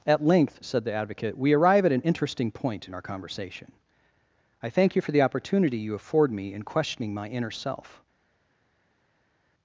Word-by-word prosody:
"At 150 0 +4
length," 160 -5 +4
said - - -2
the - - -4
Advocate, 110 0 -5
"we 140 +3 +3
arrive 180 +6 +6
at - - +5
an 125 -2 +1
interesting 145 -8 -1
point 115 -10 -6
in 90 - -13
our 90 - -9
conversation. 95 -4 -10 0.9
I 115 - -5
thank 185 +7 +3
you 190 - +3
for 155 - -6
the 145 -1 +5
opportunity 135 +2 +1
you 110 -1 -5
afford 150 +7 +2
me 100 -2 -7
in 105 +1 -10
questioning 125 -6 -3
my 105 0 -7
inner 120 -3 -5
self. - - -9
130 Hz, 175 wpm, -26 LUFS, 105-155 Hz, 0.9 s, arrive